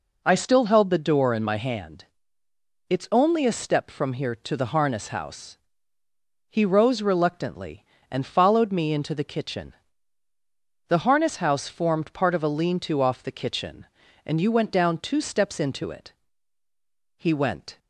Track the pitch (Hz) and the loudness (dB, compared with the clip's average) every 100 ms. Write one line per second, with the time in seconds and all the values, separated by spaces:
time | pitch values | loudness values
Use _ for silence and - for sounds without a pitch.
0 | _ _ - 180 - 254 214 220 196 175 | _ _ 0 0 4 2 6 4 4 0
1 | 151 147 127 113 110 107 131 113 80 76 | 2 2 4 2 0 -2 -4 -6 -10 -20
2 | - _ _ _ _ _ _ _ _ 180 | -20 _ _ _ _ _ _ _ _ -6
3 | - 226 311 339 254 - - 156 - - | 0 2 2 2 0 -2 0 -2 -2 -4
4 | 135 123 135 117 - 139 120 156 147 110 | -4 -2 -4 -6 -6 -4 -2 0 0 -2
5 | - 107 73 - - - _ _ _ _ | -6 -8 -8 -14 -18 -20 _ _ _ _
6 | _ _ _ _ _ - 208 202 233 226 | _ _ _ _ _ 0 2 4 4 2
7 | 208 180 175 - 127 80 90 - _ _ | 0 2 0 0 -10 -8 -14 -14 _ _
8 | _ 131 135 - 190 220 226 190 156 151 | _ -8 -2 2 4 4 2 0 0 -2
9 | 143 147 143 165 - - 71 - _ _ | -4 -6 -6 -8 -8 -10 -12 -20 _ _
10 | _ _ _ _ _ _ _ _ _ 165 | _ _ _ _ _ _ _ _ _ 0
11 | 214 294 320 - 165 143 - - 170 156 | 4 2 2 -2 0 0 -4 -4 -2 -2
12 | 151 - 185 170 151 147 175 180 - 147 | -4 -2 0 2 -2 0 -2 -2 -2 2
13 | 131 127 - - 123 - 85 69 - _ | 2 0 -10 -6 -6 -6 -10 -14 -20 _
14 | _ _ - 160 202 226 220 185 175 165 | _ _ -4 0 2 2 2 2 2 0
15 | - 294 - - 196 - 143 - 92 73 | -4 -4 -2 -2 -2 -2 -4 -4 -10 -10
16 | - _ _ _ _ _ _ _ _ _ | -18 _ _ _ _ _ _ _ _ _
17 | _ _ 175 147 135 78 - - | _ _ -2 0 0 -2 -12 -20